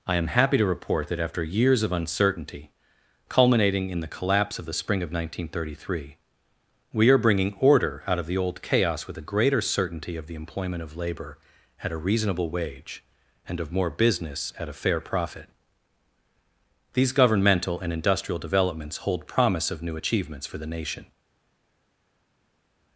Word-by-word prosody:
I 90 - +1
am 85 -1 0
happy 135 - +4
to 110 - +3
report 90 -3 -2
that 85 - -3
after 85 0 -2
years 110 +8 +3
of 110 - 0
uncertainty, 85 -4 -1 0.6
culminating 105 -7 +4
in 90 -2 -3
the 80 - -6
collapse 100 +5 0
of - - -9
the 80 - -8
spring 95 +1 -1
of 80 - -7
nineteen 85 0 -5
thirty 80 -2 -6
three, 75 -6 -6 0.7
we 110 +3 +5
are 135 0 +8
bringing 100 -3 +3
order 135 -1 +5
out 90 -2 +1
of 85 - -3
the 90 +3 -2
old 90 -1 -3
chaos - - +1
with - - -10
a - - -13
greater 115 +5 +3
certainty 85 -4 -2
of 80 -2 -8
the 85 - -11
employment 85 +2 -6
of 80 0 -11
labor 85 -1 -6 0.5
at - - -3
a 80 - -4
reasonable 95 -1 0
wage 80 -5 -6 0.4
and 90 0 -5
of 85 -2 -5
more 90 -1 0
business 85 -11 0
at - - -6
a - - -9
fair - - 0
profit. - - -5 1.4
These 130 0 +3
governmental 100 -8 +4
and 85 -2 -4
industrial 80 -1 0
developments 90 -6 -1
hold - - -4
promise 85 -4 +2
of 85 -4 -7
new 85 -1 -5
achievements 80 -5 -3
for - - -9
the 80 0 -8
nation. 80 -1 -6
90 Hz, 165 wpm, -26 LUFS, 80-100 Hz, 1.4 s, are